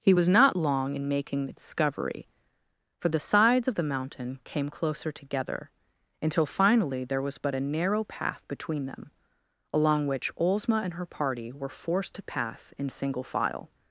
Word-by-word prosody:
He 195 -3 +7
was 175 -1 +5
not 240 +5 +8
long 140 -5 +1
in 140 0 -3
making 140 -1 -1
the 135 - -8
discovery, - - -3 0.7
for 170 - +1
the 160 -1 +1
sides 230 - +5
of 255 - +1
the 170 - 0
mountain 130 -2 -4
came 145 -1 -3
closer 155 +1 -3
together 140 -2 -5 0.5
until 155 +1 +2
finally 195 - +3
there 135 +1 -1
was 140 0 -4
but 140 +1 -2
a 135 - -1
narrow 175 +10 0
path - - -5
between 150 -4 -4
them, 135 - -10 0.6
along 150 -1 +4
which 135 -2 -1
Ozma 210 +5 +2
and 180 -2 -4
her 180 0 -6
party 130 -7 -3
were 135 +1 -7
forced 180 +5 -3
to 200 - -7
pass 115 -8 -5
in 140 0 -2
single 135 -1 -3
file. - - -2
150 Hz, 175 wpm, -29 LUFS, 135-180 Hz, 0.7 s, not